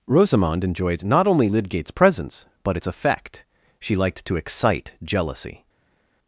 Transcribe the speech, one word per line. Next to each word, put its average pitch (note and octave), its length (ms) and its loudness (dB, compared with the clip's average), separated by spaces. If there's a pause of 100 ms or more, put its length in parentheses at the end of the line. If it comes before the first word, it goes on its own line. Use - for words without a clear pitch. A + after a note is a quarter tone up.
Rosamond G#2 560 4
enjoyed F2 400 -2
not D3 240 2
only D3+ 220 4
Lydgate's G2 440 -2
presence D3+ 560 0 (180)
but F#2+ 140 0
its E2 120 -4
effect: - 580 -6 (340)
she - 160 -4
liked F#2 300 -2
to F#2+ 100 -4
excite E2+ 560 -2 (100)
jealousy. E2 600 -6 (640)